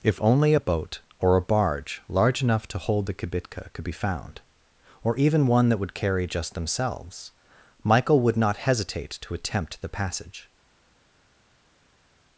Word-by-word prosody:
If 110 -4 +2
only 140 +8 +5
a 150 - +6
boat 85 - -3 0.2
or 90 0 +4
a 95 - +5
barge 95 -7 -1
large 125 +3 +2
enough 110 -4 +1
to - - -6
hold 105 -3 -1
the 100 - -4
kibitka 90 0 -8
could - - -10
be - - -8
found, - - -5 0.6
or 115 +1 0
even 150 +1 +4
one 120 0 +5
that 115 -3 +3
would 100 -2 -6
carry 95 -3 -1
just 85 0 -5
themselves, 95 +2 -5 0.5
Michael 125 +7 +5
would 115 -2 +2
not 110 +3 0
hesitate 110 -8 -2
to - - -8
attempt - - -5
the - - -8
passage! 95 -3 -7
110 Hz, 155 wpm, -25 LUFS, 95-120 Hz, 0.6 s, a